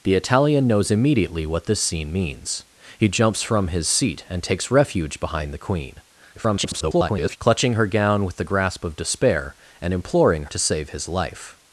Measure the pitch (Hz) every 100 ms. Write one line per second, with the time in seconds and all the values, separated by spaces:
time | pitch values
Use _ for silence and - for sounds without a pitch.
0 | 101 95 - 127 147 143 127 104 98 107
1 | 139 127 82 82 78 82 - 104 - 82
2 | 76 90 85 62 - - - _ - -
3 | 110 - 113 98 - 110 92 87 78 -
4 | 120 69 - 92 - 90 - 131 143 95
5 | 76 - - 80 73 76 - 90 65 -
6 | _ _ - - 113 101 - - - 175
7 | 78 101 - - - 113 131 110 107 107
8 | 104 104 95 - 85 98 95 - 87 78
9 | 82 - 131 80 67 - - - 90 92
10 | - 175 139 80 78 90 - 80 73 85
11 | - 90 78 - - - _